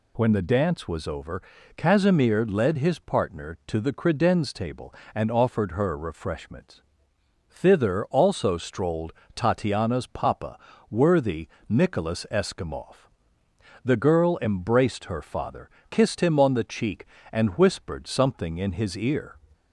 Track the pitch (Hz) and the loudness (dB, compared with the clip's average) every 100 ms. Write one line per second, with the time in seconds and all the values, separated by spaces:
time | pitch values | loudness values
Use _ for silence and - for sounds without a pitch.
0 | _ - 117 104 85 123 170 170 - 82 | _ 0 2 2 2 2 2 -2 -4 -6
1 | 82 73 71 95 - - - - 160 202 | -6 -8 -8 -10 -12 -20 -20 -4 2 4
2 | 202 175 120 107 113 98 123 156 156 170 | 4 4 4 2 0 0 0 0 -2 -4
3 | - 127 82 78 73 85 - 110 123 - | -2 -2 -2 -8 -14 -14 -6 -2 -2 -2
4 | 175 143 170 180 135 - 85 65 64 - | -2 2 2 2 -2 -6 -10 -10 -16 -20
5 | - 107 110 117 123 - 101 82 101 73 | -10 -4 0 2 2 0 -4 -2 -2 -2
6 | 80 - 98 80 - - _ - _ _ | -8 -8 -8 -8 -12 -20 _ -20 _ _
7 | _ _ _ _ _ - 175 190 110 92 | _ _ _ _ _ 2 4 6 4 0
8 | - 131 185 - 107 85 - - 90 80 | 0 2 2 2 0 0 -6 -4 -4 -4
9 | 82 - _ - 117 95 107 101 113 127 | -8 -14 _ -2 0 0 -2 0 0 -2
10 | - - 123 - 67 - - - _ 107 | -6 -4 -2 -2 -8 -14 -20 -20 _ 0
11 | 151 180 110 80 80 _ - 113 180 117 | 4 4 0 -6 -10 _ -2 0 2 0
12 | 82 87 - 110 98 - 82 69 - - | -4 -6 -4 -4 -4 -10 -10 -10 -12 -20
13 | _ _ _ _ _ _ - - 123 120 | _ _ _ _ _ _ -20 -8 0 2
14 | 143 165 175 175 117 95 90 120 131 - | 4 4 2 0 -2 -2 2 4 2 -2
15 | - 82 - 85 67 - - _ _ - | -10 -10 -6 -8 -8 -12 -20 _ _ 2
16 | 226 - 175 151 135 123 110 - 113 - | 2 2 0 4 4 4 -2 -4 -6 -6
17 | - - - 113 113 90 190 - - 69 | -14 -20 -6 0 0 4 2 2 -10 -10
18 | - - 135 - 85 82 98 85 110 87 | -6 0 0 0 -6 -4 -4 -2 -4 -2
19 | 117 143 - - _ _ _ | -2 -2 -6 -20 _ _ _